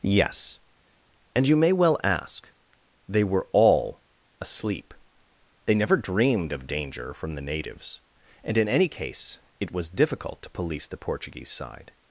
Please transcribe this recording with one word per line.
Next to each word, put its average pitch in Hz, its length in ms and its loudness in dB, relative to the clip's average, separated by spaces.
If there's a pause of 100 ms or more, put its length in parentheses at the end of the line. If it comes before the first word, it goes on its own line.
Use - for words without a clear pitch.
Yes, - 580 2 (760)
and 131 120 4
you 151 80 6
may 160 160 4
well 175 320 4
ask. - 480 -2 (560)
They 107 160 2
were 95 300 2
all 87 460 6 (420)
asleep. - 540 -6 (720)
They 110 80 4
never 107 200 4
dreamed 104 560 0
of 67 140 -8
danger 67 480 -6
from 80 220 -8
the 71 60 -8
natives, 71 600 -8 (420)
and 107 140 0
in 110 100 4
any 147 200 4
case - 500 -8 (220)
it 98 120 -4
was 87 180 -4
difficult - 520 -2
to - 80 -18
police 82 380 -6
the - 100 -10
Portuguese 65 540 -8
side. - 400 -12 (180)